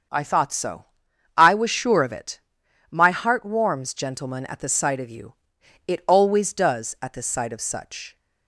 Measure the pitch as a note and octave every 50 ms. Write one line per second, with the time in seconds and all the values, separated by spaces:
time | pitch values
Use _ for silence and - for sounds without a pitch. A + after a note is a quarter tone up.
0 | _ _ - D3 D3 - F#3 E3 D3+ - - - - A2+ E2 - - _ _ _
1 | _ _ _ _ _ _ _ - D#3+ E3 G3 G#3+ A#3 A3 - - - B3 A3 E3+
2 | C3+ A#2+ A2+ - - - - _ _ _ _ _ _ _ _ _ _ _ - E3
3 | E3+ F3+ F3+ - - A#3 B3 B3 - G3+ G#3+ A3+ A3+ G3+ D#3 C3+ C3 - - -
4 | C#3+ C3+ C3 - C#3+ C3 C3 B2+ C3+ - D3 - - C#3 - - - D3 C#3 B2+
5 | C3 A2+ A2+ A#2 - - _ _ _ _ _ _ _ _ _ _ _ - F3+ -
6 | _ - F3+ G3 G3+ G3+ G3+ G#3 G3+ - - - F#3 D#3 B2+ A2+ A2+ - - _
7 | - C3 - B2+ A#2+ - - C3 A#2+ A#2 A2+ G#2+ - - - - - _ - -
8 | - - _ _ _ _ _ _ _